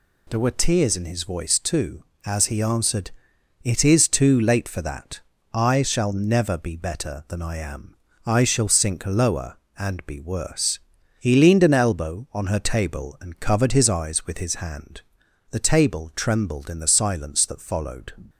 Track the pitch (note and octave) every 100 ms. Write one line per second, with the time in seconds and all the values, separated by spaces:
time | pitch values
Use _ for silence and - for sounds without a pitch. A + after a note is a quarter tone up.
0 | _ _ - A2+ B2 - - F3 C3 F#2+
1 | E2 F2 - F2 D#2 - - E3 F2 -
2 | _ _ - G2+ - G#2+ A2 A#2 A2 A2
3 | - - _ _ _ _ A#2+ A2+ C#3+ D#3+
4 | D#3+ - C3+ C3 A2 A#2+ - - D#2 C#2
5 | - - _ _ _ A2+ A#2 C3+ C3+ -
6 | G#2 G2 G#2 A#2 A2 E2+ F2 E2 F2+ D#2+
7 | D2+ C#2+ - F2 E2 E2 D2+ C#2 - _
8 | _ _ - A2+ B2+ - G#2+ - G#2 F2+
9 | G2 G2 B2 D2+ B1 - _ - G2 F2+
10 | - C#2+ D2 F#2 - - - - _ _
11 | _ _ B2 C3 E3 G3 F3 C3+ A#2+ F2+
12 | D#2+ F2 C#3 G#2 F#2 G2+ - A#2 F#2 C#2+
13 | C#2 - F2 - - G#2+ B2+ C3+ B2+ F2
14 | D#2+ D#2+ - E2 F2 - E2+ D2 - -
15 | _ _ _ _ _ A2 - D#3+ D3+ D#2+
16 | D#2 - - A2 G2 D2 C#2 E2 D#2 -
17 | G#2+ F2 D2 C#2+ - - - E2+ D2 B1+
18 | - - -